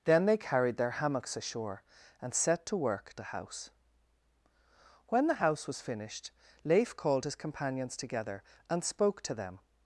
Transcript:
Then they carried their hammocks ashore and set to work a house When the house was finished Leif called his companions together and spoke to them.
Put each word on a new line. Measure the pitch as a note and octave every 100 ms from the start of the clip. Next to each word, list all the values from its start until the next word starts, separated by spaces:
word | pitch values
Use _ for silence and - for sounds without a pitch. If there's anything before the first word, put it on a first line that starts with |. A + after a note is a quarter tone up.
Then | - D#3+
they | G3 G#3+
carried | - C3 B2 A#2
their | A#2+
hammocks | - D3+ C3+ - A2+
ashore | - A#2+ A2 G2 _ - - _
and | B2
set | - - E3+ -
to | G3+
work | C3 G2 - -
a | G2+
house | F#2+ F#2+ - - _ _ _ _ _ _ _ _ _ _ _ - - -
When | A#3 D#4
the |
house | D4+ E3 D3+ -
was | C3
finished | - A2 G#2+ - - _ - _
Leif | D3 F3+ A#3+
called | - D#3 C3+
his | D3
companions | - D#3 - C#3 C3 B2+ -
together | B2 A#2+ G#2+ G2 _ - -
and | E3+
spoke | - - G#3 -
to | -
them. | A2+ F#2+ F#2 _ _